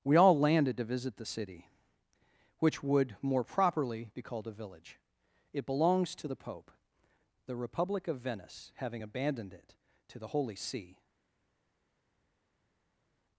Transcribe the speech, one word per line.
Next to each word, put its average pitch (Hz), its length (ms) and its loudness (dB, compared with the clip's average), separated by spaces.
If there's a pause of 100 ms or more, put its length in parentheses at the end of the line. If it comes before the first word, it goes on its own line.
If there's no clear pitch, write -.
We 143 140 6
all 180 200 10
landed 143 400 4
to 120 60 -2
visit 123 340 -4
the 110 100 -10
city, 92 420 -10 (880)
which - 240 2
would 139 400 2
more 131 220 0
properly 123 720 0
be 123 80 -10
called 110 240 -8
a 110 40 -8
village. 98 460 -14 (560)
It 139 140 -4
belongs 170 480 2
to - 120 -12
the 135 120 -6
Pope, - 340 -12 (760)
the 127 100 -6
Republic 180 520 -4
of 143 100 -4
Venice 117 580 -8
having 117 260 -6
abandoned 110 540 -4
it - 200 -20 (340)
to - 100 -16
the 104 100 -10
Holy 131 260 -2
See. 92 460 -10 (2500)